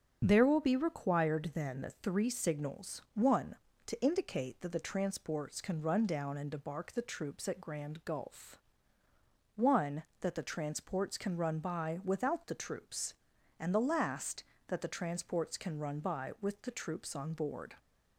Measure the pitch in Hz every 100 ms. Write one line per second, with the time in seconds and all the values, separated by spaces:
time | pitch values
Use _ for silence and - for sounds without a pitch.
0 | _ _ 185 208 262 302 269 254 330 -
1 | - 175 160 156 156 165 143 131 - -
2 | - 180 233 - 175 147 143 - - -
3 | - 208 254 202 - - _ _ - -
4 | 269 359 - 160 131 - 175 170 - 190
5 | 196 - - 151 - - - 160 156 190
6 | 214 151 143 143 147 147 147 143 175 -
7 | 240 - 151 - - 190 180 151 147 156
8 | - 147 - - - - _ _ _ _
9 | _ _ _ _ _ - 247 254 143 143
10 | - _ 180 165 143 - 151 151 - 185
11 | 196 - 202 170 165 160 180 175 160 170
12 | 190 190 262 330 - 233 - 147 - -
13 | - - _ _ _ _ 165 202 254 320
14 | 165 135 - - - _ - 170 156 -
15 | 170 170 - 175 156 - 180 151 147 147
16 | 170 147 131 - 196 202 - - - -
17 | - 143 147 160 147 135 - - _ _
18 | _